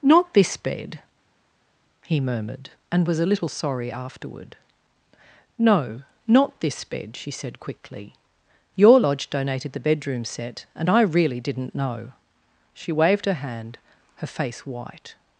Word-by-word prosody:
"Not 340 +5 +6
this 200 -4 +5
bed," - - -7 1.1
he 155 -4 0
murmured, 125 +1 -5 0.2
and 175 -1 +2
was 170 -2 0
a 165 - +2
little 190 -3 0
sorry 130 -4 -4
afterward. 130 +2 -12 1.0
"No, 160 - +2 0.2
not 265 +5 +4
this - - -3
bed," - - -9
she - - -9
said - - -9
quickly. - - -13 0.6
"Your 225 +7 +10
lodge 140 - 0
donated 135 0 -3
the - - -6
bedroom 145 -5 -1
set 120 +2 -8
and 165 +3 -2
I 230 +4 +6
really 165 - +2
didn't 130 0 -6
know" 125 -2 -5 0.6
She - - -7
waved 170 +7 +3
her 195 - +2
hand, 120 -6 -9 0.4
her - - -8
face 120 +2 -6
white. 120 -3 -12
140 Hz, 140 wpm, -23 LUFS, 125-180 Hz, 1.1 s, Your